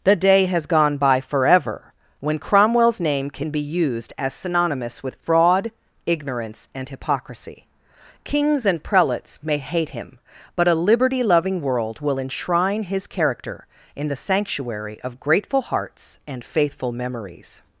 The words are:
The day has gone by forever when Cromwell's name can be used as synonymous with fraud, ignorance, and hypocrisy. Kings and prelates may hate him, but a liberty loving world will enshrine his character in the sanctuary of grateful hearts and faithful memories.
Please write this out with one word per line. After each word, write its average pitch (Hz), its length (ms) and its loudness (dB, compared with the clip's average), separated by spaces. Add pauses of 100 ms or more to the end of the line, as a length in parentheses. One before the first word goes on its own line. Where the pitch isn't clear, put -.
The 202 120 6
day 190 300 4
has 180 200 0
gone 151 320 2
by 135 240 4
forever 135 720 2 (280)
when 151 180 -2
Cromwell's 226 600 4
name 143 300 0
can 156 220 -6
be 151 80 -2
used 147 580 -2
as 135 160 -2
synonymous 170 720 -2
with 131 180 -8
fraud, 180 500 2 (360)
ignorance, 131 680 -4
and 131 160 -8
hypocrisy. - 800 -4 (560)
Kings 294 420 0
and 170 160 2
prelates 156 600 0
may 147 160 0
hate 156 300 -4
him, 101 280 -12 (380)
but 175 120 2
a 175 60 4
liberty 226 480 2
loving 185 400 2
world 120 400 -2
will 143 160 0
enshrine 175 680 -2
his 185 220 -2
character 123 600 -4 (280)
in 147 120 -4
the 143 80 -2
sanctuary 107 840 -4
of 123 180 -8
grateful 196 420 0
hearts - 640 -6
and 127 180 -8
faithful 143 480 -2
memories. 120 680 -8 (200)